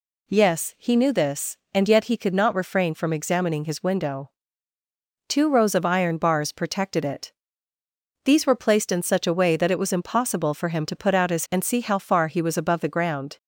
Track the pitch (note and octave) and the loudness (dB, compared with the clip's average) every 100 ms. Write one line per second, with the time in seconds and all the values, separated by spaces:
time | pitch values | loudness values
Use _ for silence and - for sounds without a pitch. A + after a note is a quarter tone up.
0 | _ _ _ G3 G3+ E3 - _ - A#3+ | _ _ _ 2 2 2 -8 _ 0 2
1 | C4+ A3 C#3+ C#3+ - - _ G3 G3 G#3+ | 2 2 -2 -2 -8 -12 _ -2 4 4
2 | G#3+ A#3 G3+ F#3+ A3+ F#3+ F3+ G3 F3+ D#3 | 2 -2 0 0 0 -2 -4 -2 -2 -2
3 | E3 D#3+ - F3+ F3+ D3+ D#3 D3 F#3 F#3+ | -4 -4 -2 -2 0 -2 -4 -4 -2 -2
4 | D3+ C3+ C3+ _ _ _ _ _ _ _ | -4 -6 -12 _ _ _ _ _ _ _
5 | _ _ _ C#4+ D4+ C4 G#3+ F#3+ F3 F#3 | _ _ _ 0 2 4 4 2 0 0
6 | F3 D#3+ E3+ D#3 D3 - E3+ - G3 E3 | 0 0 0 0 -2 -6 -6 -4 -2 -2
7 | C#3+ - - _ _ _ _ _ _ _ | -4 -8 -14 _ _ _ _ _ _ _
8 | _ _ - D4+ - A#3+ - G#3+ - F3 | _ _ 2 4 4 2 4 2 2 -2
9 | - F#3 - E3+ F3+ D#3+ F3 F3 F#3+ F3+ | 0 0 0 2 2 2 0 0 0 -2
10 | - A#3 B3 F#3 D#3+ D3 E3+ E3 D#3 E3 | 0 -2 -2 -2 -2 -2 -4 -4 -4 -2
11 | G3+ F#3 F3+ E3 - F#3 - B3 A#3 G3 | 0 2 0 -2 -2 -2 -2 -4 -2 -4
12 | - F#3 D#3+ F3 E3 E3 E3 E3+ D#3+ E3+ | 2 0 2 0 -2 -2 -2 -2 -2 -2
13 | E3+ C#3+ C#3 - | -2 -4 -8 -14